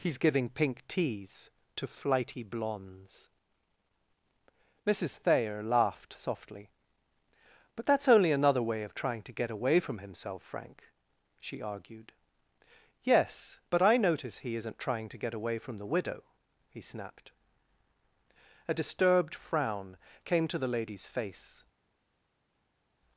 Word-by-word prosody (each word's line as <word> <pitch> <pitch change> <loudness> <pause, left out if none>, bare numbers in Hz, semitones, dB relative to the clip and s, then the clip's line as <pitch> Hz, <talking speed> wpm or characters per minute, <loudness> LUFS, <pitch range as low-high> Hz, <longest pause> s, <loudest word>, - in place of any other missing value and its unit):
He's 170 -7 -2
giving 140 -4 +3
pink 135 -2 -1
teas 115 - -3 0.2
to - - -3
flighty 130 -2 -1
blondes." 100 -4 -8 1.5
Missus 195 -8 0
Thayer 105 -2 +2
laughed 115 +2 +1
softly. 100 -1 -8 1.0
"But 230 - -8
that's 280 0 +4
only 210 -9 +9
another 140 -3 +4
way 115 -1 -2
of 105 - -9
trying 115 -2 -3
to - - -11
get 120 -1 -3
away 125 +10 +4
from 125 - -6
himself, 95 -1 -9
Frank," - - -13 0.5
she - - -8
argued. 110 +2 -10 0.9
"Yes, - - +3
but 175 +1 +3
I 215 +4 +8
notice 160 - +1
he 120 -3 -5
isn't 115 -1 -7
trying 125 -7 -3
to - - -12
get 115 -1 -4
away 115 +1 -3
from 120 -1 -10
the 100 +5 -9
widow," 180 +2 -1 0.5
he - - -13
snapped. - - -12 1.4
A - - +1
disturbed 180 -3 +3
frown 105 - -3 0.3
came 165 -2 +2
to - - -1
the 130 - -2
lady's 110 -5 -4
face. 105 -7 -7
120 Hz, 125 wpm, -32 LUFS, 105-155 Hz, 1.5 s, only